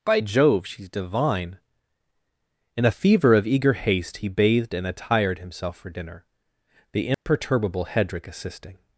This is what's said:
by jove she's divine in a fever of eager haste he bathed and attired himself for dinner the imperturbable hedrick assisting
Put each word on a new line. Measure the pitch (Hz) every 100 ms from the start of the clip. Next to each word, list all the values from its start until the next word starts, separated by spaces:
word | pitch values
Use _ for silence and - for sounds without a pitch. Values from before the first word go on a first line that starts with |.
by | - 220
jove | 107 110 147 101
she's | - - 95
divine | 104 90 107 147 95 90 95 _ _ _ _ _ _ _ _ _ _ _
in | -
a | 120
fever | - 190 214 135
of | 110
eager | 110 131 135
haste | 120 - 95 85 -
he | 101
bathed | 95 107 117 113
and | 90 92
attired | 90 - 113 98 90
himself | 90 - 90
for | - 92
dinner | 85 82 85 _ _ _ _ _ _ _
the | - 95
imperturbable | 131 - 151 - 127 104 90 87
hedrick | 113 95 85
assisting | - - 90 - - 98 _